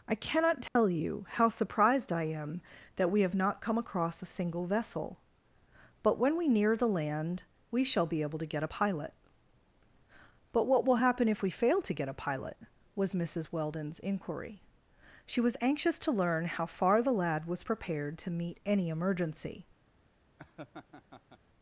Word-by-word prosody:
I 220 - +1
cannot 320 +5 +2
tell 235 -4 +3
you 180 +4 -3
how 230 -1 +5
surprised 225 +2 +3
I 165 -1 0
am 155 +2 -5 0.3
that 185 -2 +2
we 210 +1 +4
have 190 0 +1
not 195 +1 +1
come 225 -1 0
across 170 -8 -2
a 185 - -8
single 175 -2 -4
vessel. 210 +5 -3 0.8
But 215 - +4
when 270 +8 +3
we 345 -2 0
near 220 -3 +5
the 240 +1 +2
land 160 -2 -2 0.3
we 245 +2 +2
shall 255 -10 +3
be 160 -2 -2
able 150 +1 -3
to 160 - -5
get 155 -1 -4
a - - -1
pilot." 180 -1 -2 1.4
"But 230 -3 +3
what 260 0 +4
will 250 -1 +5
happen 250 -2 +4
if 215 -1 0
we 195 - +1
fail 245 - +2
to - - -4
get - - -4
a - - -6
pilot?" - - -5 0.4
was 195 -2 -1
Missus 170 -2 -3
Weldon's 155 -1 -5
inquiry. 195 +1 -6 0.6
She 245 - 0
was 240 +2 +2
anxious 290 +7 +2
to 315 - 0
learn 175 - +1
how 165 -1 -2
far 190 +6 +4
the 270 - +1
lad 170 -7 0
was 175 +1 -6
prepared 160 -8 -4
to 185 - -6
meet 170 0 -5
any 200 -4 +1
emergency. 175 -1 -3
190 Hz, 170 wpm, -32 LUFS, 165-230 Hz, 1.4 s, how